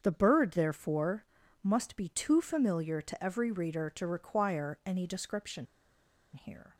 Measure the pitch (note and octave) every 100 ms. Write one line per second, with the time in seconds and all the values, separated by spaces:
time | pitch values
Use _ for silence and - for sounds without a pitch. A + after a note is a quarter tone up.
0 | G3+ D#3+ G#3 D#4 A3+ F3 D#3 D3 - D3+
1 | D#3+ G#3 _ _ _ _ G3 A3+ - -
2 | F3+ - - D#4+ - D#4 A#3 E3+ D#3+ D#3
3 | - - F#3 F#3+ A#3 F#3+ E3+ D#3+ D#3 -
4 | F3 F3 - G#3+ G3+ D#3+ D3 - - F#3
5 | F3+ F#3+ - G#3 - - A#3+ _ _ _
6 | _ _ _ C#3 - - -